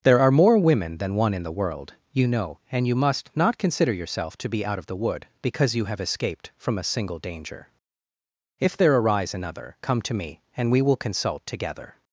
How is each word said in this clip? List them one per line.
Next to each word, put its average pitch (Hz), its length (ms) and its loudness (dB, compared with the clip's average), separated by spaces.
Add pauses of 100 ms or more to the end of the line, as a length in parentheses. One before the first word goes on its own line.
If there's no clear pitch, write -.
There 127 160 8
are 135 120 6
more 185 260 6
women 113 400 2
than 95 160 -2
one 104 220 2
in 90 80 -4
the 82 80 -6
world, 80 420 -6 (180)
you 131 160 2
know, 107 300 -2 (140)
and 127 160 -2
you 123 80 0
must 139 400 -2
not 180 240 0
consider 160 340 0
yourself 85 440 -6
to - 120 -8
be 104 160 -2
out 104 140 -4
of 87 80 -14
the 95 80 -8
wood 104 320 -4 (160)
because 127 320 0
you 113 100 0
have 98 160 -6
escaped - 560 -6
from 110 220 -4
a 92 40 -6
single 87 360 -6
danger. 80 500 -12 (880)
If - 160 0
there 156 200 4
arise 104 400 0
another, 85 460 -10
come 123 220 0
to 123 120 -4
me, 80 260 -6 (160)
and 120 140 0
we 127 100 4
will 135 160 2
consult 95 480 -4
together. - 540 -10 (140)